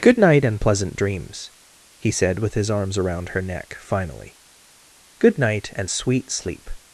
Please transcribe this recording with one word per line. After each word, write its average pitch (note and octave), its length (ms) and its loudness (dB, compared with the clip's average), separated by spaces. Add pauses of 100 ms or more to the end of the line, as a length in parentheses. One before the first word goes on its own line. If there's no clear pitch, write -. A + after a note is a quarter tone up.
"Good B3 160 6
night D#3+ 260 6
and G#2+ 160 0
pleasant G2+ 360 0
dreams!" - 560 -6 (480)
he A2+ 100 -2
said, F#2 300 0
with G#2+ 160 -2
his G#2+ 160 0
arms G2 260 -2
around F2+ 320 -2
her F#2+ 120 -4
neck F#2 380 -10
finally. C#2+ 560 -6 (840)
"Good A3+ 180 6
night G#2+ 380 -2
and F#2 160 -6
sweet - 400 -2
sleep!" - 400 -8 (240)